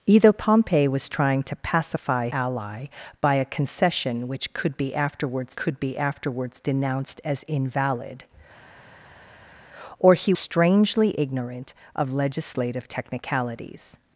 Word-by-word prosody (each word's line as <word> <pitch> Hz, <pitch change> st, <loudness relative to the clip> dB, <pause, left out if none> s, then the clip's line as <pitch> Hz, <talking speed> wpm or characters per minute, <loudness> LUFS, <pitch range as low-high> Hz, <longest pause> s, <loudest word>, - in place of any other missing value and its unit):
Either 215 Hz, +1 st, +9 dB
Pompey 210 Hz, -9 st, +4 dB
was 135 Hz, 0 st, -1 dB
trying 135 Hz, -2 st, +1 dB
to 140 Hz, +1 st, -6 dB
pacify 160 Hz, -8 st, -1 dB
ally 125 Hz, -2 st, -4 dB, 0.3 s
by 145 Hz, -2 st, +4 dB
a 135 Hz, -1 st, +2 dB
concession 135 Hz, -3 st, -1 dB
which 135 Hz, +1 st, -5 dB
could 150 Hz, -5 st, -3 dB
be 135 Hz, -2 st, -3 dB
afterwards 135 Hz, -3 st, -3 dB
could 155 Hz, -5 st, -4 dB
be 135 Hz, -2 st, -4 dB
afterwards 135 Hz, -3 st, -4 dB
denounced 135 Hz, -1 st, -3 dB
as 140 Hz, -3 st, -3 dB
invalid, 135 Hz, -3 st, -3 dB, 1.7 s
or 185 Hz, 0 st, +9 dB
he 190 Hz, +3 st, +1 dB
strangely 200 Hz, +5 st, +4 dB
ignorant 130 Hz, -3 st, -4 dB, 0.2 s
of 140 Hz, -3 st, -2 dB
legislative 135 Hz, -3 st, -2 dB
technicalities. 125 Hz, -2 st, -6 dB
135 Hz, 115 wpm, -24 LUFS, 130-155 Hz, 1.7 s, Either